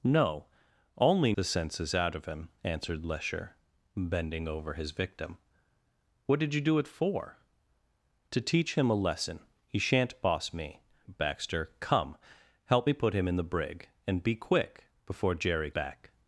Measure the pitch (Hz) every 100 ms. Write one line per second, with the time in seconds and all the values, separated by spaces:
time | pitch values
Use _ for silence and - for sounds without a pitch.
0 | 123 156 107 76 - _ _ _ _ -
1 | 131 190 131 101 92 90 80 - 80 92
2 | 87 82 - 78 82 _ 90 78 - 80
3 | 82 78 - 90 85 _ _ _ _ 101
4 | 90 87 80 80 80 78 78 73 78 80
5 | 92 - 82 90 _ _ _ _ _ _
6 | _ _ - 143 151 147 147 156 147 -
7 | 180 139 - - _ _ _ _ _ _
8 | _ _ _ 127 - 170 160 - 127 104
9 | 92 78 - 85 _ _ _ 101 - 131
10 | 123 - 92 78 - 82 76 - _ _
11 | - - 76 69 - 85 78 _ - 127
12 | 69 - - - _ _ - 123 143 139
13 | 110 104 90 90 82 87 76 80 - _
14 | - 92 117 113 - 180 - - _ _
15 | - 95 98 85 92 82 76 78 69 -
16 | - _